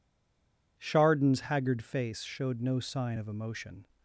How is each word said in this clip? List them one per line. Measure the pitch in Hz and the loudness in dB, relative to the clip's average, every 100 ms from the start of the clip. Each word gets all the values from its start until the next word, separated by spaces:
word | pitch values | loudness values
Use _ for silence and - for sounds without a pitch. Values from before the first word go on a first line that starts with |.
| _ _ _ _ _ _ _ _ | _ _ _ _ _ _ _ _
Chardon's | - 160 156 151 139 131 | 0 6 6 6 4 4
haggard | - 143 131 120 | 0 -2 0 -2
face | - 139 120 107 | -2 -4 -4 -6
showed | - - 135 120 | -10 -4 -4 -2
no | 127 127 | 0 -2
sign | - 139 123 113 | -2 -4 -4 -4
of | 107 | -6
emotion. | 107 113 113 101 92 - _ | -6 -6 -8 -12 -16 -20 _